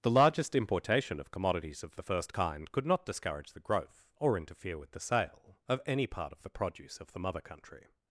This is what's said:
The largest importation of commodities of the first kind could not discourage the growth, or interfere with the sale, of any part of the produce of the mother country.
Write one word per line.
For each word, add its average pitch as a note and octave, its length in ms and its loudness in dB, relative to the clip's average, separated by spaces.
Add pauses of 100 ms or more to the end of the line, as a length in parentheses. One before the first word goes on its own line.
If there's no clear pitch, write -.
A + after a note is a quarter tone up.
The A#2 80 4
largest C#3+ 440 6
importation A2 640 2
of C#2 100 -12
commodities F2 540 0
of E2 120 -14
the - 60 -8
first F2+ 340 -2
kind D#2+ 400 -2
could C3+ 140 -2
not F3 220 0
discourage - 460 -6
the - 60 -16
growth, - 580 -2
or C3+ 200 2
interfere E2+ 400 -8
with C#2+ 140 -12
the - 80 -12
sale, - 680 -2
of C3 200 0
any C3+ 180 0
part D#2+ 260 -6
of - 120 -20
the - 80 -12
produce - 480 -6
of - 140 -16
the - 60 -8
mother F2+ 220 -2
country. - 460 -18 (240)